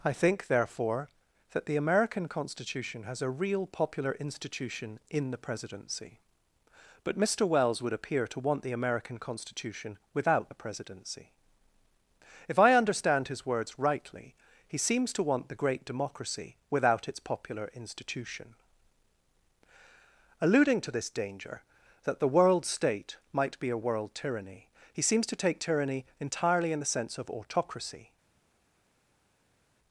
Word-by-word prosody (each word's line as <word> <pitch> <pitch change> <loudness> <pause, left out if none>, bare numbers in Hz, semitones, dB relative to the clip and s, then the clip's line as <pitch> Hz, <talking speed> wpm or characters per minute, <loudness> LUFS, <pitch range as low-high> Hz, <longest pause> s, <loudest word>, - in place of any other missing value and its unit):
I 150 -3 +2
think, 175 +9 +3
therefore, 120 +2 +1 0.4
that - - -3
the 150 - -1
American 190 +6 +3
Constitution 130 -6 -6
has 125 +4 -8
a 135 - 0
real 190 +7 -1
popular 155 -5 -2
institution 125 -5 -7
in 145 -4 -1
the 120 - -5
Presidency. 120 -2 -8 0.9
But - - -3
Mister 215 +1 +4
Wells 130 - +4
would 120 -2 -2
appear 125 +3 -1
to - - -8
want 140 +1 0
the 130 - -4
American 120 0 -2
Constitution 110 -3 -8 0.2
without - - +2
the - - -14
Presidency. - - -10 1.2
If 185 - +2
I 245 +5 +11
understand 185 - +4
his 130 -2 -8
words 115 -4 -1
rightly, 145 0 -2 0.3
he 150 - -6
seems 240 - +3
to 195 - +1
want 130 -5 0
the - - -9
great 135 -3 -1
democracy 135 +1 -5
without 120 -7 +4
its - - -7
popular 105 -1 -6
institution. 115 -4 -9 1.9
Alluding 260 - +7
to - - -6
this 115 -2 -2
danger, 100 -1 -7 0.4
that - - -2
the - - +4
World 180 +4 +7
State 100 -4 0 0.2
might 140 -1 0
be 130 - -2
a 120 - -1
world 110 -2 -2
tyranny, 100 -9 -7 0.3
he - - -5
seems 220 0 +5
to - - -4
take 175 -5 +1
tyranny 140 -5 0
entirely 170 +4 +2
in 150 -2 -1
the 145 - -6
sense 120 -5 -1
of - - -8
autocracy. - - -4
135 Hz, 140 wpm, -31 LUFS, 120-165 Hz, 1.9 s, I